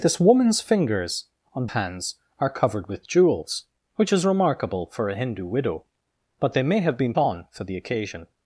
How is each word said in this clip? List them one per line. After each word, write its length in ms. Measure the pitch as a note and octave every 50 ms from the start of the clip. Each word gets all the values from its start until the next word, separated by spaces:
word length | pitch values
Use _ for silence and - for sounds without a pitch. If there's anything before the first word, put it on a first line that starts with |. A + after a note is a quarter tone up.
This 180 | - E3 - -
woman's 420 | E3+ G3 B3 B3+ B3+ A3+ G#3+ -
fingers 640 | - - A3+ G3+ D#3+ A2+ G#2+ F#2+ F2 E2+ - - - _ _ _ _ _ _
on 140 | C3 B2+ A2+
hands 480 | - A#2+ G2 F2+ F2+ F2+ - - - _ _ _ _ _
are 100 | C#3 C3+
covered 380 | - - - B2 G#2+ G#2 F2 -
with 180 | G2 - _
jewels, 600 | - - E3+ F#3 E3+ - E2 D#2+ - - - - _ _ _ _ _ _
which 180 | - G#3+ -
is 140 | G3+ F#3 E3
remarkable 600 | G3 F#3+ F#3+ F#3+ D#3+ C3 - - E2+ G2 F#2 E2+
for 200 | - - - A2
a 80 | G2+ G2
Hindu 300 | G#2 B2+ B2+ A2 F#2+ F#2
widow, 400 | F2 G#2 C3+ C3 A2 D#2+ D#2 _ _ _ _ _ _ _ _ _ _ _ _
but 160 | - C3+ -
they 80 | C3+ B2+
may 160 | D3 F#3+ A3
have 180 | F3 E3 B2+
been 160 | A#2 C3+ A#2+ A2+
on 300 | - D3 B2+ F#2 E2+ F2+ _
for 140 | _ - G2
the 120 | F#2 F#2
occasion. 520 | F2+ _ - G#2 A2 G#2 G2 - F2 E2 _ _ _ _